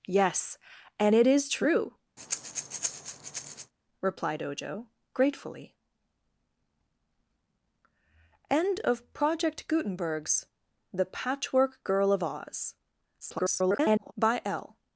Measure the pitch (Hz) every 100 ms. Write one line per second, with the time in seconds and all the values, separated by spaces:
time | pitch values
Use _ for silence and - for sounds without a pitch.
0 | - 190 190 - - - - - - -
1 | 208 220 247 285 285 - 262 302 - _
2 | _ - - - - - - - - -
3 | - - - - - - - _ _ _
4 | 190 180 165 151 147 143 143 185 240 _
5 | _ - 277 277 139 135 143 _ _ _
6 | _ _ _ _ _ _ _ _ _ _
7 | _ _ _ _ _ _ _ _ _ _
8 | _ _ _ _ _ 294 381 359 - 240
9 | _ - 302 - 320 - - 320 208 180
10 | 165 156 156 - - _ _ _ _ 175
11 | 190 - 247 277 - 262 262 _ - 196
12 | 196 196 165 143 - - - _ _ _
13 | _ _ - - 185 - 185 202 220 214
14 | - - 220 240 208 160 - _ _